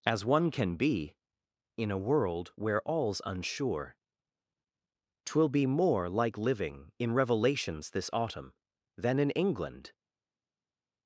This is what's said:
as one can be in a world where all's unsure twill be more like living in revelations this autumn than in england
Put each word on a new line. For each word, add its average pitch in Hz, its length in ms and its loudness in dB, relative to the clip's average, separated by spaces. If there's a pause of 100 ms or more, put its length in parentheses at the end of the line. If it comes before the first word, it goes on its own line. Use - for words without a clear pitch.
as 110 200 2
one 156 240 4
can 92 280 -2
be 101 380 0 (640)
in 110 140 -2
a 98 60 -2
world 95 580 0
where 107 280 0
all's 139 420 -2
unsure 92 720 -4 (1300)
twill 156 240 2
be 135 180 4
more 131 420 2
like 113 280 0
living 98 640 -4
in 117 140 0
revelations 120 800 0
this - 220 -4
autumn 92 400 -4 (440)
than 127 220 0
in 143 120 2
england 87 640 -2 (1120)